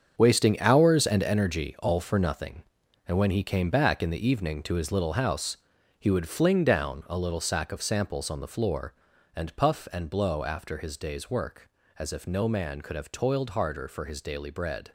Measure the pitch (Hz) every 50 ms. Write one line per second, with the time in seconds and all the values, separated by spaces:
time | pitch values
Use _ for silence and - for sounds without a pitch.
0 | _ _ _ - 113 120 120 - - 110 101 - 95 110 127 147 165 165 160 151
1 | - - 107 98 - - 107 104 101 90 78 82 73 69 - - - 107 85 85
2 | - - 110 101 92 87 82 - - - - - - _ _ _ _ _ _ _
3 | _ - 87 92 101 98 90 101 95 - - 92 90 85 117 139 151 104 - -
4 | - 82 85 - - 123 135 107 92 78 78 76 73 - 87 87 78 - 98 98
5 | 87 80 80 - 135 107 71 - - - - _ _ _ _ _ _ _ _ _
6 | - 107 95 92 82 - - - 156 180 196 185 165 131 107 78 71 69 67 71
7 | - - 87 90 87 87 85 82 - - 95 80 76 - - - - - 110 104
8 | 101 - - 71 - - 80 71 67 - - 117 117 101 80 67 - - _ _
9 | _ _ _ _ _ _ _ 82 85 78 - - 139 151 156 - - - - 90
10 | 85 78 92 98 101 92 78 76 65 76 78 73 - - 80 78 82 78 76 -
11 | - 78 71 71 - - 127 117 71 - _ - - _ _ _ _ _ _ -
12 | 78 - 78 71 - 90 87 95 107 113 110 101 87 76 71 73 73 - 80 76
13 | 71 - - - 123 127 139 135 135 113 90 110 90 78 71 73 65 - - -
14 | 76 73 76 69 - 76 73 71 71 73 69 - 87 82 69 50 50 -